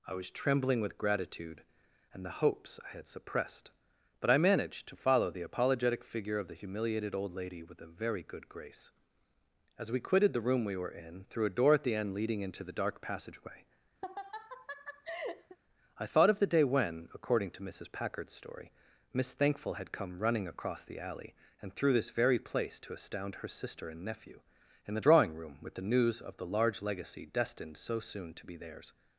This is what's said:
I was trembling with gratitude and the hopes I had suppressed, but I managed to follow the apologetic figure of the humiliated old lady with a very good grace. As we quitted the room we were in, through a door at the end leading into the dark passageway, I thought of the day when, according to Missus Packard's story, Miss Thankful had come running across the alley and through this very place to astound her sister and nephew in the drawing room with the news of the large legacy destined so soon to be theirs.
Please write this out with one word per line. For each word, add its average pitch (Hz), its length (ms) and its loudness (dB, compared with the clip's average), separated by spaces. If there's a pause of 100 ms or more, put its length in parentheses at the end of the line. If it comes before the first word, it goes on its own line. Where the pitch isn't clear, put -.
I 87 80 -6
was 92 160 -6
trembling 131 500 2
with 104 160 -2
gratitude 92 640 -2 (500)
and 95 140 -8
the - 160 -6
hopes - 380 0 (100)
I - 60 -12
had 85 120 -12
suppressed, - 640 -6 (480)
but 113 120 4
I 131 60 8
managed 156 500 2
to - 80 -12
follow 123 340 4
the 87 140 -4
apologetic 123 600 2
figure 107 360 -4
of 92 80 -4
the 85 80 -12
humiliated 104 580 -2
old 98 200 -2
lady 90 280 -6
with 82 200 -14
a 82 60 -12
very 95 360 -2
good - 260 -12
grace. - 420 -12 (840)
As 110 140 -6
we 123 80 2
quitted 185 340 4
the 120 80 2
room 123 240 4
we 101 100 0
were 90 160 -2
in, 87 380 -12
through 113 160 0
a 95 100 0
door 131 180 8
at 147 100 4
the 117 120 2
end 104 180 0
leading 107 280 0
into 95 220 -4
the 87 80 -8
dark 101 300 -2
passageway, - 640 -8 (2250)
I 110 100 -6
thought 170 220 8
of 208 100 2
the 202 80 4
day 160 160 6
when, 95 520 2
according 104 360 2
to - 120 -10
Missus 87 260 -8
Packard's - 460 -6
story, - 380 -12 (400)
Miss 127 200 0
Thankful 143 420 0
had 95 160 -8
come 90 280 -6
running 110 280 0
across 85 360 -6
the - 160 -10
alley 87 360 -8 (260)
and 98 120 -8
through 143 200 4
this 113 180 4
very 123 280 4
place - 420 -4
to - 120 -10
astound 98 440 -6
her - 100 -8
sister - 420 -6
and 82 140 -10
nephew - 380 -8 (460)
in 107 80 -4
the 107 60 2
drawing 113 360 8
room 78 260 -10
with - 140 -10
the 95 80 -6
news 117 360 4
of - 180 -12
the 92 80 -4
large 107 360 2
legacy 90 460 -6
destined 90 500 -4
so 113 220 -2
soon 90 340 -8
to - 140 -14
be 87 100 -10
theirs. 80 360 -14 (240)